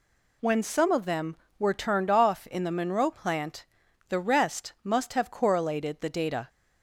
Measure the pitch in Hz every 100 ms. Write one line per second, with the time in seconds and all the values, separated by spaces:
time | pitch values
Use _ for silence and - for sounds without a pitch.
0 | _ _ _ _ 226 226 214 - 339 311
1 | 180 165 160 160 _ _ 202 190 - 196
2 | 190 208 233 185 - 180 175 175 175 196
3 | 294 - 185 160 151 - - _ _ _
4 | _ 185 185 277 180 - - _ 196 226
5 | - 262 - - 226 180 160 151 151 151
6 | 160 170 160 131 117 _ _ _